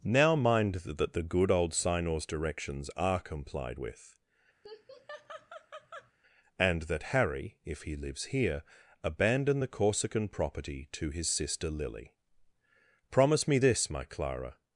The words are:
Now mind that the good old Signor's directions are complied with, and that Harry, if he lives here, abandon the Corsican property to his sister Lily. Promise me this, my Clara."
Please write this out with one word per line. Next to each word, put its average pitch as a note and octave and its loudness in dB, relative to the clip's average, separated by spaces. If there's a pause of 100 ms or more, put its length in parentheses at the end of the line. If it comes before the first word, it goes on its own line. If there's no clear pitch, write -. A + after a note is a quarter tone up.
Now C#3+ 6
mind A2+ 4
that D#2 -2
the F2 -2
good F2+ 4
old F2 4
Signor's E2+ 0
directions D2 -4
are F#2 2
complied C2 -8
with, A#1 -12 (2500)
and F2 0
that D#2+ -6
Harry, D2+ -2
if - -10
he D#2 -8
lives C#2+ -10
here, F#2 -2 (400)
abandon C3 2
the C3 -2
Corsican G#2+ 0
property C#2+ -4
to D#2+ -4
his D#2 -4
sister D#2+ -4
Lily. B1 -8 (920)
Promise C#3+ 6
me C#3+ 4
this, B2 4
my C#2 -4
Clara." B1+ -6 (180)